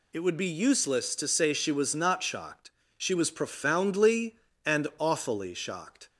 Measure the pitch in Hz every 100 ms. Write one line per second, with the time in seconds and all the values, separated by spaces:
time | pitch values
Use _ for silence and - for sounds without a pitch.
0 | _ 165 180 160 190 160 247 262 - 127
1 | - - 143 - 156 143 - 143 135 151
2 | 175 180 - 107 113 - - _ _ _
3 | - 180 160 - 147 - 143 165 202 190
4 | 214 226 226 _ _ _ - 151 143 -
5 | 156 151 - 107 92 87 - 95 80 _
6 | -